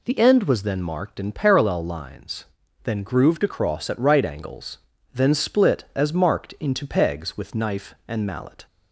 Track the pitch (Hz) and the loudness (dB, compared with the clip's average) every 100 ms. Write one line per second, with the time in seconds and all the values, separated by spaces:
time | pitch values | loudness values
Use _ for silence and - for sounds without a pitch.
0 | - 240 240 262 175 113 101 95 87 78 | -4 4 6 6 4 0 0 -2 -2 -4
1 | 98 - 98 - 208 185 107 87 85 82 | -8 -6 -6 0 4 4 4 0 -4 -8
2 | 67 69 - - - _ _ _ - 104 | -10 -16 -16 -16 -16 _ _ _ -6 -6
3 | 98 123 139 165 202 - 98 76 - - | 0 4 4 2 -4 -2 -2 -2 -6 -2
4 | 135 151 92 73 - 60 - - _ _ | 2 2 2 -6 -12 -14 -16 -20 _ _
5 | _ 120 135 147 - - 180 95 - - | _ 0 2 2 0 2 2 2 -6 -4
6 | 147 170 180 92 - - 147 131 143 180 | -2 0 0 0 -6 -8 -4 -4 -4 0
7 | 120 73 - - 95 110 110 98 - - | 0 -2 -10 -10 -6 -4 -4 -4 -8 -20
8 | - 110 101 85 - - - _ _ | -8 -4 -4 -6 -12 -20 -20 _ _